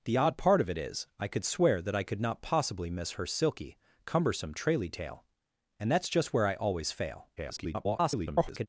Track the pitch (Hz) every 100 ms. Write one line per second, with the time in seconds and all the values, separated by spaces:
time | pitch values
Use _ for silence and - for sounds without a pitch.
0 | - 120 151 - 175 196 90 80 69 -
1 | - - 104 - - - 170 92 95 101
2 | 95 101 113 - - 160 131 92 85 87
3 | 85 - 90 - 160 - 71 - _ _
4 | - 165 151 92 82 78 - 160 87 -
5 | 78 - _ _ _ _ _ _ 107 170
6 | - 175 - 120 101 95 107 87 78 -
7 | 82 - - - 71 - 92 82 101 107
8 | 165 117 78 76 - -